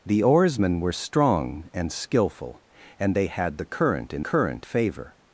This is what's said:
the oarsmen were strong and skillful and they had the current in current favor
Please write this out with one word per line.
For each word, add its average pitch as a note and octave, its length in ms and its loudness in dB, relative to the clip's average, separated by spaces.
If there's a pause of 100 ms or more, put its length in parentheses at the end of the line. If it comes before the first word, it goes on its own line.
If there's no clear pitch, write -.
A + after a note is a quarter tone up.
the G#2 180 4
oarsmen B2 560 4
were F2 120 0
strong E2 800 0
and E2+ 180 -4
skillful - 720 -4 (340)
and G2 180 0
they G2 120 2
had E2+ 300 -4
the E2 80 -6
current D#2+ 480 -2
in C#2+ 100 -6
current E2 480 -2
favor - 560 -4 (160)